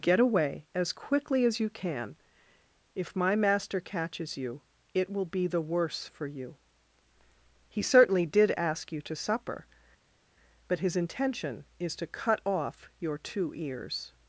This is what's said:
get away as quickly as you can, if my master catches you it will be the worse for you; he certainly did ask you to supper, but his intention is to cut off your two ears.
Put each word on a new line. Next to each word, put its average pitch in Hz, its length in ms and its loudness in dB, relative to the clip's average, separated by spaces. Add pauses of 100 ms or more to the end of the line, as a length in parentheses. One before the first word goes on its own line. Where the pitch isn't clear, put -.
get 180 180 4
away 160 540 2
as 180 200 -2
quickly 269 540 0
as 233 140 2
you 220 100 0
can, 135 460 -6 (800)
if 180 200 -6
my 185 200 2
master 202 440 0
catches 165 580 -6
you 131 240 -6 (300)
it 185 160 0
will 196 180 -2
be 180 200 0
the 170 160 0
worse 160 480 -2
for - 160 -8
you; 135 300 -8 (1120)
he - 140 -4
certainly 190 440 6
did 202 300 4
ask 165 380 -4
you 151 80 -6
to 160 140 -6
supper, - 500 -4 (1040)
but 180 120 0
his 175 160 0
intention 175 680 -2 (140)
is 170 160 -4
to 170 140 -6
cut - 380 -2
off 170 520 -2
your 156 200 -4
two 175 360 -4
ears. 135 600 -6 (160)